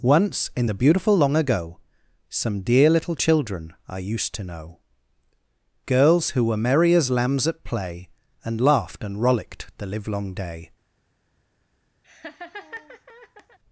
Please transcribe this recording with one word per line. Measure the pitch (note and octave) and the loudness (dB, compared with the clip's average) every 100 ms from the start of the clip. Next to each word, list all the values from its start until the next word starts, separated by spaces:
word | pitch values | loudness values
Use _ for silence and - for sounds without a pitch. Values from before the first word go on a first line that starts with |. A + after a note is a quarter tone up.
Once, | A#2+ D3+ G3+ - - - | 4 4 2 -4 -6 -2
in | |
the | A#2+ | -2
beautiful | G2 C3+ F3+ - | 2 2 4 2
long | G3+ C#3 D3+ | 2 4 2
ago, | C#3+ G2+ E2+ E2+ _ _ _ _ _ | 2 0 -2 -14 _ _ _ _ _
Some | - A2+ G2+ | -6 -4 -4
dear | F#2 B2 D3+ | 2 4 6
little | E3 - E3 | 4 -2 -2
children | - D#3+ A2+ F2+ D#2+ - - | 2 2 0 -8 -10 -16 -10
I | F#2 | -8
used | F#2 A2+ - - | -4 -4 -6 -8
to | |
know; | F#2 E2+ D#2+ E2+ _ _ _ _ _ _ _ _ _ _ - | -10 -10 -12 -18 _ _ _ _ _ _ _ _ _ _ 0
Girls | B2+ D3 F3 - B2+ | 4 6 4 2 0
who | |
were | A2+ G#2+ | 0 0
merry | A#2+ C#3+ E3+ | 2 2 4
as | F3 B2+ | 4 2
lambs | B2 B2+ C#3 C#3 | 0 0 0 -2
at | - | -4
play, | - A2 F#2 F2 F2+ _ _ _ | -6 -6 -6 -10 -14 _ _ _
And | - A2+ | -6 0
laughed | C3 C3+ E2+ - | 2 2 -2 -10
and | G#2+ G2+ | -8 0
rollicked | A#2+ A#2+ - - - - | 0 0 -4 -16 -16 -10
the | G2 | -8
livelong | G#2+ G#2 G2+ G2 | -6 -4 -6 -6
day. | F#2 F2+ E2 E2+ _ _ _ _ _ _ _ _ _ _ _ _ _ _ - E4 - E4+ G4+ D#4 A4+ - B4 - A#4 A#4+ - _ A4 _ | -6 -8 -10 -14 _ _ _ _ _ _ _ _ _ _ _ _ _ _ -20 -20 -16 -16 -16 -16 -18 -18 -20 -20 -20 -20 -20 _ _ _